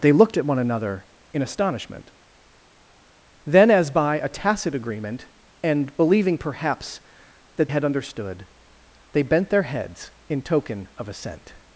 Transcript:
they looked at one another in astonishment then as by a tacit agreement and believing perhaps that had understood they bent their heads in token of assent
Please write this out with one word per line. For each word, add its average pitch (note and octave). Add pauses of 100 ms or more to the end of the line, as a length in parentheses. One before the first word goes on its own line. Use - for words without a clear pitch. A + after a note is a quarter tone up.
they D3
looked F#3
at D3
one C#3
another A2 (260)
in C#3+
astonishment - (1300)
then F#3
as F3+
by D3+
a C#3+
tacit G3
agreement A2 (340)
and D3
believing F3+
perhaps - (560)
that C#3+
had C#3
understood G#2+ (680)
they D3
bent D#3+
their G3+
heads A#2+ (180)
in C#3
token A#2+ (100)
of G#2+
assent - (220)